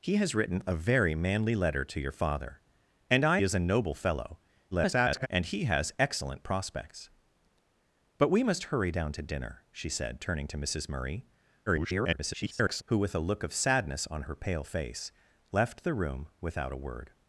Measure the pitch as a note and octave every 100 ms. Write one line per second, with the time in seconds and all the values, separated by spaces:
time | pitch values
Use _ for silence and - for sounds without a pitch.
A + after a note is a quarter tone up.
0 | - G#3 G3 G#2+ - F2+ - E2+ F2 B2+
1 | F#2 D#2 F2+ G#2 A2 A2+ F2 C#2+ C2 D#2+
2 | C#2 - D#2+ D2 B1+ - _ _ _ _
3 | _ B2+ D3+ F#3 G3 F#2+ F2 A2 F#2 C#2
4 | F2+ D2 A1+ - _ _ _ F2+ F#3 B2
5 | B2 C#2+ C#3 F2+ E2+ G3+ D3 D2 - -
6 | C#3 - C#2+ C#2 - F#2+ - - - -
7 | - _ _ _ _ _ _ _ _ _
8 | _ _ C#3+ G3 B3+ E3+ - C3+ F2+ E2+
9 | D#2 D2 D2 D2 A#1+ - _ - - -
10 | A#1+ C2 - D#2+ C#2+ D2 D2 D2+ - C#2
11 | C2 F#2+ - _ _ _ - D#2+ E2 F#2
12 | A#2 - - - G#2 - G#2+ - - A2
13 | G2+ E2+ E2 G#2 D#2+ - C3+ C3 E2+ C2+
14 | - D#2 C2+ C#2+ - E2+ C#2 F2 B1+ B1
15 | - _ _ _ _ F#2+ A#2+ - F3 B2+
16 | D#2+ C2 D2 _ E2+ E2 C2 C2+ C2+ A#1+
17 | - _